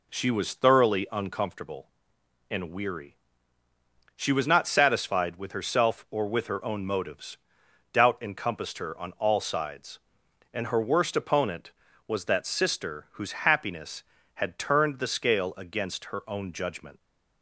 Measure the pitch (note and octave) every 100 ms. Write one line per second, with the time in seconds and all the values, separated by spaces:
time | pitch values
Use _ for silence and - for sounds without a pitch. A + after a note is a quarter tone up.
0 | _ - B2+ A2 F2+ - C3 C3 A#2 G2+
1 | F#2+ G#2+ F#2+ - G2 - D#2+ C#2 - _
2 | _ _ _ _ _ G2+ E2+ F2+ G2+ E2+
3 | C#2+ _ _ _ _ _ _ _ _ _
4 | _ - - C3+ C3 E3+ - - C#3+ A2+
5 | - F#2+ F2 F2 G2 G2+ - B2+ A#2 -
6 | - G#2+ G#2 A#2 - G2 A#2+ G#2 F#2+ G2
7 | E2+ D2 - - _ _ _ _ _ A#2+
8 | B2 A#2 A2 F#2+ A#2+ G#2+ G2 - E2 -
9 | F2+ - G#2+ G#2 - F2 D2+ C#2+ - -
10 | _ _ _ _ _ A#2+ A#2 A#2 A2 D#3+
11 | F3 - - D3 A#2+ E2+ - _ _ _
12 | - G#2+ - F#2+ - - F3+ - E2+ D2+
13 | - - G2+ - E3 D#3 G#2 E2+ D2+ -
14 | _ _ _ - F#2+ - - C#3+ D3+ C3
15 | B2 - B2 G#2+ F#2 F2+ F2+ G#2 F#2+ -
16 | - G2+ - G2+ F#2+ E2+ F2+ E2+ D2 C#2
17 | _ _ _ _